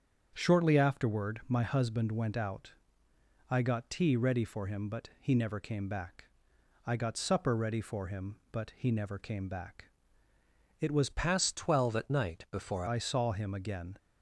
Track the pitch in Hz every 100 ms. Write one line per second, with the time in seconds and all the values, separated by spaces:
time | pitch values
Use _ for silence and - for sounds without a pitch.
0 | _ _ _ - - 175 165 147 139 -
1 | 120 104 101 110 - 123 110 139 120 113
2 | 113 110 110 110 101 104 - - _ _
3 | _ _ _ _ _ 127 123 120 - -
4 | 175 120 127 123 110 107 98 101 104 113
5 | - - - 123 113 101 - 107 98 101
6 | 90 - - _ _ _ _ _ - 120
7 | 117 - - 190 139 113 110 113 - 107
8 | 92 98 98 107 _ 117 107 - 127 110
9 | 101 98 - 104 95 92 87 - - _
10 | _ _ _ _ _ _ _ _ 151 147
11 | 135 - 156 185 - - - 147 123 110
12 | - 139 95 82 - 98 - 95 87 120
13 | - 131 120 98 101 98 98 92 87 101
14 | _ _